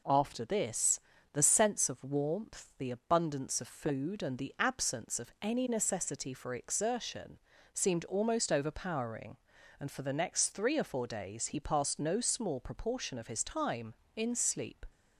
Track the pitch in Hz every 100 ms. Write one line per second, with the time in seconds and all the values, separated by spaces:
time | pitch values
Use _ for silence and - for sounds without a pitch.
0 | 170 139 143 - 113 202 123 - - -
1 | _ - _ 143 147 - 214 - - 127
2 | 139 143 143 185 220 - - _ 127 120
3 | _ 170 165 143 131 - 123 - 156 135
4 | 147 208 160 127 139 - 247 254 - -
5 | - - 117 _ 202 240 254 226 - 185
6 | - 139 139 127 127 123 - - 220 240
7 | - - - - _ - - - 202 170
8 | - 190 226 233 - 151 147 - 185 160
9 | 117 110 107 - _ - - - 143 -
10 | 139 143 175 - - - 226 311 - 135
11 | 120 110 95 113 - 151 - 151 143 -
12 | 147 208 - - 208 131 - 117 226 254
13 | - 127 117 110 - 320 285 120 113 -
14 | _ - 226 240 - - 120 - - _
15 | _